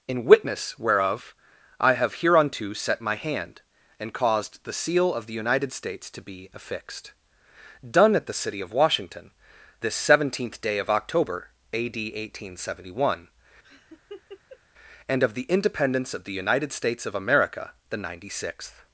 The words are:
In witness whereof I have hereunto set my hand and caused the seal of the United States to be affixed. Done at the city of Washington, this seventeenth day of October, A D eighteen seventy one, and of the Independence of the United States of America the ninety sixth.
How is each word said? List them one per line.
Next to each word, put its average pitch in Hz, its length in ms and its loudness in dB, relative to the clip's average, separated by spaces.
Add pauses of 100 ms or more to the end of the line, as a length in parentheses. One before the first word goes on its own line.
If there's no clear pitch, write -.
In 123 180 -4
witness 139 540 6
whereof 101 560 0 (440)
I 127 140 6
have 123 220 0
hereunto 151 580 2
set - 280 -4
my 107 140 -2
hand 110 460 -8 (380)
and 110 140 -8
caused 110 500 0
the 110 100 -10
seal 175 400 2
of 117 140 -6
the 113 60 -10
United 123 380 0
States - 400 -10
to - 100 -12
be 95 320 -14
affixed. - 600 -12 (760)
Done 196 280 6
at 165 100 0
the 107 80 -6
city 101 280 -4
of 95 120 -8
Washington, 107 580 0 (500)
this 113 140 -2
seventeenth 143 680 2
day 104 180 -2
of 98 100 -4
October, 107 600 0 (240)
A 117 160 -4
D 107 260 -8
eighteen 107 420 -10
seventy 92 460 -6
one, 85 260 -2 (1800)
and 131 160 2
of 110 100 2
the 127 100 -6
Independence 143 720 0
of 90 120 -10
the 101 80 -8
United 113 400 0
States 120 340 -2
of 98 80 -6
America 101 580 0 (180)
the 113 60 -4
ninety 90 320 -10
sixth. - 520 -10 (140)